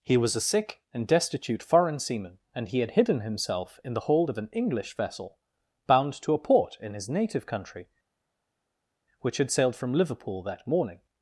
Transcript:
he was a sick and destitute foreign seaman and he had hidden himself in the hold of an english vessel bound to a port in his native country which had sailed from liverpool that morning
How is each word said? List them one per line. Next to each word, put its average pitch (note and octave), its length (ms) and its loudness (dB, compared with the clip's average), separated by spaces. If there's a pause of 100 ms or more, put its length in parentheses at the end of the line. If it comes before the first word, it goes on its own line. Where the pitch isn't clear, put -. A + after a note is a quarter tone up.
he B2+ 140 4
was A#2 180 2
a A2 60 0
sick - 400 -2 (140)
and A#2 120 -2
destitute D3+ 540 0
foreign E3 380 4
seaman F#2+ 400 -6 (160)
and A#2+ 120 -4
he A#2 120 0
had A#2 120 0
hidden A3 280 4
himself G2+ 640 -6
in B2 100 -8
the A2+ 140 -4
hold D#3 220 2
of G#2+ 80 -6
an G#2+ 140 -6
english G#3 460 -4
vessel F#2+ 400 -8 (480)
bound C3+ 360 4
to D3+ 120 0
a D3+ 60 2
port - 420 4
in G#2 140 -8
his G2+ 140 -8
native F3 360 -2
country F#2+ 420 -8 (1300)
which - 160 -2
had C3+ 120 2
sailed B2+ 260 2
from B2+ 180 -4
liverpool C3 480 -2
that F#2 260 -8
morning B2 320 -2 (220)